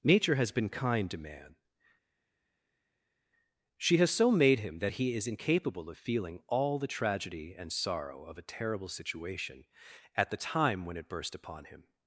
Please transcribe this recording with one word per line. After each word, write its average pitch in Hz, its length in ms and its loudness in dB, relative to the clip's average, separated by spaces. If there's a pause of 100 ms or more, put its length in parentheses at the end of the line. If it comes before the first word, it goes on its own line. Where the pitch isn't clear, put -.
Nature 165 320 6
has 127 160 2
been 107 180 0
kind 117 420 0
to 90 60 -8
man. 73 380 -14 (2250)
She - 200 4
has 170 120 6
so 240 220 4
made 135 300 6
him 82 180 -8
that 101 140 0
he 127 240 0
is 107 120 -2
incapable 110 640 -2
of 82 80 -12
feeling 95 500 -4
all 143 300 0
the 139 100 -4
tragedy 92 720 -4
and 85 160 -10
sorrow 73 520 -4
of 80 120 -14
a 87 60 -16
terrible 110 440 -6
situation 82 760 -8 (500)
at 101 140 2
the 104 80 -4
time 117 480 0
when 85 100 -6
it 82 140 -10
burst 82 240 -6
upon 76 320 -12
him. 71 200 -20 (220)